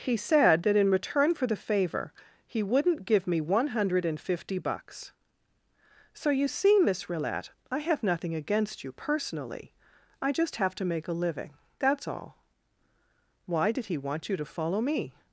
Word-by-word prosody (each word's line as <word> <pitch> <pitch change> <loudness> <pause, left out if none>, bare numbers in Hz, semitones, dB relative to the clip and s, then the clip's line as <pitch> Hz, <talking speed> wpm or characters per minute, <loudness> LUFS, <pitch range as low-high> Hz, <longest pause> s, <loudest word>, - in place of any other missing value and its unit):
He 245 -3 +1
said 215 - +5
that 210 -1 +3
in 200 -1 +5
return 280 - +3
for 270 - -1
the 225 -3 0
favor 195 -4 -1 0.4
he 225 -4 -2
wouldn't 275 - +2
give 200 -2 +3
me 170 -2 +1
one 195 - +2
hundred 200 -8 0
and 160 -2 -2
fifty 185 +2 -3
bucks. - - -6 1.0
So 295 - -1
you 280 0 +2
see, 400 +8 +5
Miss 190 - +2
Rillette, 165 -4 -4 0.2
I 260 - -1
have 310 0 0
nothing 175 -5 -1
against 210 +7 -2
you 135 - -8
personally. 295 - -5 0.5
I 275 - +1
just 330 +3 -1
have 190 -3 0
to 190 - -4
make 165 -3 -3
a 170 - -2
living, 170 -3 -3 0.3
that's 275 +1 +1
all." - - -8 1.1
"Why 175 +5 +1
did 235 -2 -5
he 175 -5 -2
want 145 +5 -5
you 195 - 0
to 150 - -5
follow 170 +7 -2
me?" 290 +6 -2
200 Hz, 175 wpm, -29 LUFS, 170-270 Hz, 1.1 s, said